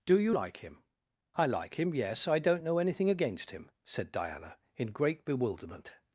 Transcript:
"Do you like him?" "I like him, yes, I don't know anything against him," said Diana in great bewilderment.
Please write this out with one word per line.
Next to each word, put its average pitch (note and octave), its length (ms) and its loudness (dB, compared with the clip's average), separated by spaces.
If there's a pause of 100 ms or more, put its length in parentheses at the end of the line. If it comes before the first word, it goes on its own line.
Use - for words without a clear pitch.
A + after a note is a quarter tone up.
"Do F#3 140 6
you A3 160 2
like G2+ 260 0
him?" - 260 -14 (520)
"I E3 100 4
like G2 340 -2
him, E3+ 140 0
yes, A2+ 340 -2
I D#3+ 120 4
don't E3+ 240 2
know E3 160 0
anything F#3 320 2
against D#3+ 400 0
him," - 200 -14 (140)
said - 280 -6
Diana E2+ 460 -6 (180)
in A2+ 160 -4
great D3+ 320 0
bewilderment. G2+ 720 -4 (200)